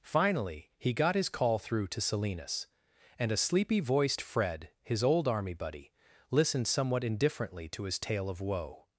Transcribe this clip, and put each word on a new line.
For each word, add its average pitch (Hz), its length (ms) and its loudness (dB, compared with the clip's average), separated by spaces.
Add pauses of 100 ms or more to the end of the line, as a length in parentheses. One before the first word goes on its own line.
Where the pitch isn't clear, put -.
Finally, 139 760 0
he 127 160 0
got 156 220 2
his 196 140 2
call 117 300 2
through 107 300 -2
to - 120 -6
Salinas, 101 640 -2 (520)
and 113 140 0
a 107 40 2
sleepy 202 440 2
voiced 139 420 2
Fred, 87 480 -2 (120)
his 110 220 0
old 151 240 4
Army 101 260 -2
buddy, 76 380 -8 (380)
listened 139 380 2
somewhat 127 360 0
indifferently 110 640 -2
to - 160 -8
his 95 140 -4
tale 98 320 -2
of 90 100 -6
woe. 92 460 -4 (140)